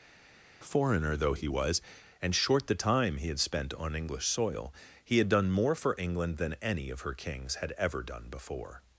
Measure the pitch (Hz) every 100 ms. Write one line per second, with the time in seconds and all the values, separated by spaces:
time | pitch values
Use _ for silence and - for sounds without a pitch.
0 | - - - - - - - 147 139 98
1 | 76 73 76 69 73 67 69 87 - -
2 | - - 90 87 - 135 - 104 104 127
3 | 113 71 82 71 - 80 67 - 80 78
4 | 80 71 - - 110 58 57 - - -
5 | - 117 104 104 95 95 123 160 139 -
6 | 87 87 85 78 80 - 113 90 65 62
7 | 73 69 - 65 65 - 78 - 92 67
8 | 64 60 57 60 - 67 50 - _